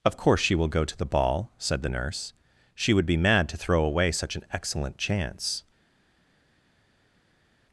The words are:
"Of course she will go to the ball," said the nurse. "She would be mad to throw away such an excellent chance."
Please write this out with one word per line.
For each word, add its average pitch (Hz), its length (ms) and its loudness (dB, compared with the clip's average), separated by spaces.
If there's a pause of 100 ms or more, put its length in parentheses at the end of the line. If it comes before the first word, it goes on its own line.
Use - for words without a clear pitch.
"Of - 140 0
course 117 240 4
she - 140 2
will 80 120 2
go 80 160 0
to - 140 -6
the - 80 -4
ball," 69 540 0
said 71 240 -2
the 67 60 -2
nurse. 64 460 -6 (440)
"She - 160 0
would 92 140 4
be 85 100 2
mad 92 320 4
to - 80 -10
throw 82 260 2
away 85 300 2
such - 240 -6
an - 160 -10
excellent 71 440 -6
chance." - 680 -4 (2000)